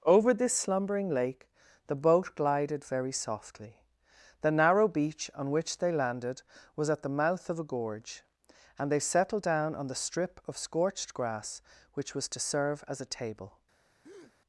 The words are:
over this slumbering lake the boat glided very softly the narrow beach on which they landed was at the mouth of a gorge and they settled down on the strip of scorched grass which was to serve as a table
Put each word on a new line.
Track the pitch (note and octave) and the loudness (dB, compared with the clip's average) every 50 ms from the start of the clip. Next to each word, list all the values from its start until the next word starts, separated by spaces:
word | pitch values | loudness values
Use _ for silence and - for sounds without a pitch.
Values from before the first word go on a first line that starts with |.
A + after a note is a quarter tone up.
| - | 8
over | D#3 F3+ G#3+ G#3+ B3 A#3+ | 8 8 8 8 6 4
this | G#3 B3 A#3+ - | 4 2 0 0
slumbering | - - - F#3+ F#3+ G3 G3 G3+ G3+ G3 F#3 | 0 0 0 0 0 0 -2 -2 -2 0 0
lake | D3 B2+ B2 B2+ C3 _ - _ _ _ _ - - _ _ | 2 2 2 0 -2 _ -20 _ _ _ _ -20 -20 _ _
the | - D3+ | -6 -6
boat | C#3 C#3+ E3 E3 F3+ F#3 - - | 2 6 6 6 6 4 0 -4
glided | - D3+ C#3+ C#3+ C#3+ D3 C#3+ D3+ C#3 - | 0 2 2 2 2 0 -2 -4 -6 -4
very | - C3 C3 B2+ C3 | -4 -4 -2 -2 -2
softly | C3 - - A#2+ A2 G#2 - - - - A2 A2 G#2+ _ _ _ _ _ _ _ _ - - - _ _ | -4 -4 -4 -4 -6 -6 -6 -16 -18 -18 -18 -18 -18 _ _ _ _ _ _ _ _ -20 -20 -20 _ _
the | - D#3 | 0 2
narrow | D#3 D#3 D#3 E3 F#3 G#3 A3 | 4 6 6 6 6 6 4
beach | G#3 D#3+ D#3 D3 D#3 D3+ - - - - | 2 2 0 0 0 -2 -8 -12 -10 -8
on | - C#3 C#3 | -6 -4 0
which | C#3+ D#3+ E3 - - | 0 -2 -2 -2 -6
they | - F3+ F3 | -2 -2 0
landed | E3+ D3+ C3+ B2 B2 B2 A#2+ B2 C3 - _ _ - - - - _ | 2 2 0 0 -2 -4 -6 -6 -8 -8 _ _ -20 -20 -20 -14 _
was | - D3+ D3+ | -4 0 0
at | D3+ D3 - | 0 -2 -2
the | C#3 C#3 | -4 0
mouth | C#3+ D3+ E3 F#3 F3+ - - | 2 2 2 2 0 -4 -6
of | E3+ E3 | -6 -6
a | D#3+ | -4
gorge | C#3+ C3 B2 A#2 A2 G#2+ G#2+ A2+ - - - _ _ _ _ _ _ - - - - _ - | -4 -4 -4 -4 -4 -6 -8 -10 -14 -18 -18 _ _ _ _ _ _ -20 -20 -20 -20 _ -4
and | C#3 C#3+ | -2 0
they | D3 D3 | 0 0
settled | - - - E3+ F#3+ - A3+ G#3 - | 0 2 2 2 2 2 -2 -2 0
down | F3 D#3+ D#3 D3+ D#3+ D3+ | 0 0 2 0 -2 -2
on | - C#3+ | -4 -6
the | C3 C3 - | -6 -6 -6
strip | - - - E3+ F3+ F3+ - - _ | -6 -4 -2 -2 -2 -2 -6 -12 _
of | - C#3+ | -12 -10
scorched | - - - - D#3+ F3 G3 - - - - - | -10 -12 -4 0 0 0 0 0 -4 -10 -8 -6
grass | - B2 A#2 A2 G#2+ - - - - _ - - - - _ _ | -4 -4 -2 -4 -6 -8 -10 -14 -14 _ -20 -20 -20 -20 _ _
which | C#3+ C#3 - - | -8 -8 -6 -6
was | C#3+ C3 - | -6 -6 -6
to | - C3 | -6 -6
serve | - - - D3 C#3+ C#3+ D3 D3 - | -4 -2 0 0 0 0 -2 -4 -6
as | - C#3 - | -8 -8 -8
a | C3+ - | -6 -10
table | - - B2+ A2 G#2+ - F#2+ G2+ - _ _ _ _ _ _ _ _ _ _ D4+ G4+ G4 D#4 - _ _ _ | -8 -8 -8 -8 -8 -10 -14 -16 -16 _ _ _ _ _ _ _ _ _ _ -20 -20 -20 -20 -20 _ _ _